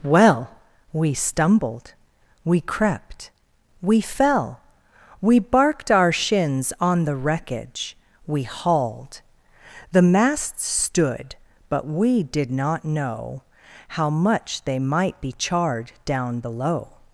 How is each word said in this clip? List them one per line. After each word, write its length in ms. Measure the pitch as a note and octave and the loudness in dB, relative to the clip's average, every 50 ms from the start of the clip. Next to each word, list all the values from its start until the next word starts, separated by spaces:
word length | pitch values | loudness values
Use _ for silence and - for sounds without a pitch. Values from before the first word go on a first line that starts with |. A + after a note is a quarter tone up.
| - | 0
Well! 460 | C#3 D3+ F3 A3 A3 D3 A#2+ B2 - - _ _ _ _ _ _ _ - | 4 6 8 8 8 6 4 -2 -12 -16 _ _ _ _ _ _ _ -4
we 200 | D#3 E3 D3+ C3+ | 0 0 0 0
stumbled, 760 | - - - - - D#3 E3+ G#3+ A3 D3+ A2+ A#2 A#2+ _ - _ _ _ _ _ _ _ _ _ _ _ | -2 -4 -4 0 0 4 4 4 2 2 -2 -8 -10 _ -20 _ _ _ _ _ _ _ _ _ _ _
we 160 | E3 F3 F3 | 0 0 0
crept, 680 | - - - - G#3+ G#3 D3+ - - _ - - - - _ _ _ _ _ _ _ _ _ _ | 0 -4 -2 0 0 0 0 -4 -8 _ -20 -18 -18 -20 _ _ _ _ _ _ _ _ _ _
we 200 | F3+ F#3 A3 A3+ | 0 2 2 2
fell, 640 | G#3 - - - C4+ C#4+ C#4+ G#3+ B2+ A#2+ B2 - _ _ _ _ _ _ _ _ - - - - | 2 -2 0 2 2 4 4 0 -2 -4 -10 -16 _ _ _ _ _ _ _ _ -20 -20 -12 -2
we 180 | - G#3+ A#3+ | 2 4 4
barked 540 | A#3+ - - - B3+ C#4 D4+ D4+ - - - | 4 4 4 2 4 4 4 0 -2 0 2
our 200 | A3 F#3+ F3+ F3 | 4 4 4 4
shins 600 | E3 - - - G#3+ G3 E3+ D3 C3+ C3 - - - _ | 2 0 -2 0 0 0 2 0 -2 -2 -4 -6 -4 _
on 240 | F3 F3+ F3+ F3 E3 | 0 0 2 2 0
the 120 | D3+ C#3+ | 0 -2
wreckage, 800 | C3 C3 D3+ D#3 E3 - - B2+ A2+ A2+ B2 _ - - - - _ _ _ _ _ - | -2 -2 -2 -2 -4 -6 -8 -8 -8 -10 -12 _ -12 -12 -12 -12 _ _ _ _ _ -8
we 160 | - D3+ C#3+ | -4 -4 -4
hauled. 800 | B2+ G#2 - - - F3+ E3+ D3+ B2+ A2+ A2 A#2 C3 - - - _ _ _ _ _ _ _ _ - - - - - - | -4 -6 -10 -4 0 2 2 2 0 -2 -6 -10 -16 -18 -20 -20 _ _ _ _ _ _ _ _ -20 -20 -20 -20 -18 0
The 100 | - F#3 | 4 4
masts 640 | F3+ F3+ F3+ G3 A#3 C4+ D4+ - - - - - - | 6 6 6 4 4 2 0 -2 -8 -10 -10 -10 -8
stood, 720 | - - - - - - F3+ D#3+ C3 A#2 - C#3 C3 - _ - _ _ _ _ | -6 -4 -4 -4 -2 0 0 0 0 0 -6 -12 -16 -18 _ -20 _ _ _ _
but 180 | _ C#3+ C#3+ - | _ -6 -4 -4
we 380 | D3+ D3+ E3 G#3+ B3 B3+ A#3 E3 | -4 -2 0 0 2 2 0 -2
did 260 | C#3 - D3+ C#3+ B2 | -2 -2 -4 -2 -2
not 340 | C3 C3 C3+ D3+ E3 - - | -2 -2 -2 -2 -4 -4 -4
know 580 | D#3 D#3 D3+ C#3+ B2+ A2 A2+ A#2 A#2+ B2+ C3+ _ _ _ _ _ - - - - - | -4 -4 -2 -2 -4 -6 -8 -10 -10 -12 -14 _ _ _ _ _ -20 -20 -20 -20 -12
how 200 | - - D#3 D3 | -4 -2 -2 0
much 540 | D3+ D#3 F3 G#3 A3+ - - - - - _ | 0 0 2 2 0 0 -2 -8 -12 -8 _
they 160 | C#3+ C3 C3 | -4 -4 -2
might 400 | C3+ C3+ D3 E3+ F#3+ F#3 - _ | -2 0 0 0 0 -2 -4 _
be 140 | - C3+ - | -10 -10 -8
charred 580 | - - - F#3 F3 F3 D#3 B2 A2+ A#2 - _ _ _ | -8 -6 -2 -2 0 0 -2 -2 -4 -8 -12 _ _ _
down 340 | - C#3+ C3 B2+ B2 A#2+ A#2+ | -4 -4 -4 -2 -4 -6 -6
below. 500 | A2+ A#2+ A2+ A#2 C3 D#3+ E3+ - - - - - - _ | -6 -8 -8 -4 -2 -2 -2 -2 -6 -10 -20 -20 -20 _